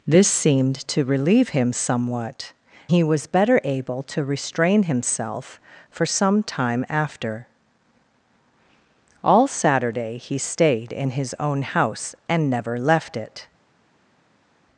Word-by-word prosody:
This 180 +7 +7
seemed 135 -6 +2
to 150 - 0
relieve 155 - +3
him 125 -4 0
somewhat, 120 -2 -3 0.3
he 175 +2 +4
was 155 -2 0
better 205 +9 +4
able 130 -1 -4
to 155 +2 -5
restrain 165 +9 +1
himself 125 -8 -3 0.3
for 165 - -2
some 200 +5 +2
time 125 - -2
after. 125 -7 -4 1.8
All 245 +7 +6
Saturday 125 - -1
he 135 +3 -7
stayed 130 -4 0
in 135 -1 -4
his 135 -1 -5
own 145 -2 -2
house 130 - -2
and 160 -4 +1
never 120 -1 -3
left 155 -2 +1
it. 110 - -12
140 Hz, 120 wpm, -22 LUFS, 125-165 Hz, 1.8 s, This